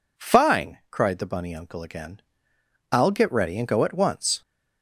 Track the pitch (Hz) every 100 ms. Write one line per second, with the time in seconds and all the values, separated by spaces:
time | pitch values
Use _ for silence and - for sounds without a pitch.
0 | _ _ - 233 302 107 82 - _ -
1 | 107 90 98 92 87 80 87 87 82 82
2 | 78 101 _ _ _ _ _ _ _ 123
3 | 160 202 226 120 85 95 120 107 151 170
4 | 185 82 - - _ _ _ _